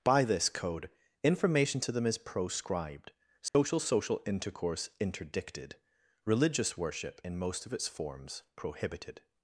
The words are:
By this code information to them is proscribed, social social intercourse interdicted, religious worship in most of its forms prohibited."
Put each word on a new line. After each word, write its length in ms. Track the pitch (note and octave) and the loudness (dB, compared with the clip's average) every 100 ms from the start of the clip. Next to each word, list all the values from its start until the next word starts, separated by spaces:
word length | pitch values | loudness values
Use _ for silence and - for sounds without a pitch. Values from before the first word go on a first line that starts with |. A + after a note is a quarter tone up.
By 200 | - C#3 | 8 6
this 260 | A#2+ F#2 - | 6 4 2
code 400 | - F#2 E2 - _ _ _ | 0 -4 -4 -8 _ _ _
information 560 | C#3+ F3+ F#3 D3 C#3+ C3 | 2 4 4 4 4 0
to 120 | - | 0
them 140 | A#2+ A#2 | 2 0
is 100 | G#2+ | 0
proscribed, 960 | - G2+ F2+ - - F2+ D#2+ C#2+ - _ _ _ | -4 -2 -2 -4 -2 -2 -2 -10 -16 _ _ _
social 380 | - C#3+ C#3+ E3 | 2 2 4 0
social 420 | - A2 - A#2 - | 2 0 2 -2 0
intercourse 640 | G2 G2+ - F2 E2 - _ | -2 -4 -4 -4 -2 -8 _
interdicted, 760 | G2 - D#2 F#2 - - C2+ - _ _ _ _ | -4 -4 -6 -6 -6 -12 -12 -16 _ _ _ _
religious 540 | G#2+ A2 D#3+ C#3 A2+ - | 0 4 4 2 -2 -2
worship 420 | E2 - C#2+ - | -4 -4 -8 -10
in 140 | F2+ F2+ | -8 -4
most 280 | F2+ F2+ | -4 -4
of 80 | - | -8
its 140 | - - | -6 -6
forms 560 | - D2+ C2 C2+ - _ - | -6 -8 -8 -12 -14 _ -8
prohibited." 640 | E2+ D2+ F2+ E2 - - _ _ | -8 -4 -6 -6 -12 -16 _ _